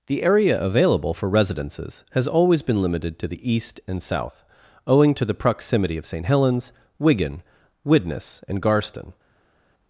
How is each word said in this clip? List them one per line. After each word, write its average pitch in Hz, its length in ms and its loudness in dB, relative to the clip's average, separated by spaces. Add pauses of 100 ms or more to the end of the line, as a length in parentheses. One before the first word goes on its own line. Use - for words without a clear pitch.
The 139 160 -2
area 190 360 2
available 95 540 2
for 98 160 -4
residences 90 800 -2
has 131 160 0
always 170 360 2
been 107 180 0
limited 85 380 -2
to 87 80 -6
the 92 240 -6
east - 360 -4
and 92 140 -6
south, - 420 -6 (440)
owing 147 260 6
to 127 120 -2
the 104 100 -2
proximity 101 600 0
of 78 120 -8
Saint 82 180 -8
Helens, 131 460 0 (280)
Wigan, 95 440 0 (400)
Widnes, 92 640 0
and 95 140 -4
Garston. 107 520 -2 (760)